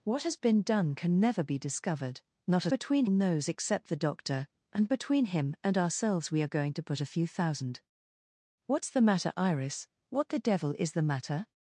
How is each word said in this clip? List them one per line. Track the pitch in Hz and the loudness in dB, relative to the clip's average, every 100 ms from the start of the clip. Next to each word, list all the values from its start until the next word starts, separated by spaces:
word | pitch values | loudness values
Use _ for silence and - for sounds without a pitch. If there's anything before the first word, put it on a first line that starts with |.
What | 214 262 | -2 -2
has | 339 | -2
been | 302 240 220 | 0 2 4
done | 190 214 160 | 4 2 0
can | 139 175 180 | 0 2 4
never | 226 214 | 4 2
be | 139 139 | -2 -4
discovered. | 143 - - 151 131 127 _ _ - | -4 -6 -4 -4 -6 -8 _ _ 0
Not | 180 | 0
a | 175 | 2
between | - - 285 233 | -2 2 2 4
knows | 196 190 160 147 | 4 4 2 0
except | 160 - 202 - | -6 -2 -4 -2
the | 151 | -2
doctor, | 151 - - 135 139 _ _ | -2 -2 -4 -4 -4 _ _
and | 202 208 | -2 0
between | 262 - 285 226 | 0 0 0 2
him | 175 139 151 | 0 0 -2
and | 196 190 | 0 2
ourselves | 175 - 220 180 - | 0 0 0 0 0
we | 156 | -2
are | 151 | 0
going | 156 147 | 0 -2
to | 143 | -4
put | 160 143 | -4 -4
a | |
few | 143 170 165 | -2 -2 -2
thousand | - 170 147 127 123 _ _ _ _ _ _ _ _ | -2 -2 -2 -6 -8 _ _ _ _ _ _ _ _
What's | - 294 - | -4 -4 0
the | 262 | 2
matter, | 220 185 - - | 4 4 0 0
Iris? | 185 147 135 - - _ _ | 0 0 -2 -8 -14 _ _
What | 185 196 | -4 -2
the | 294 | -2
devil | 226 190 147 147 | 0 0 0 -2
is | 165 | -2
the | 170 | 0
matter?" | 151 139 - 151 214 _ | 0 -2 -4 -6 -6 _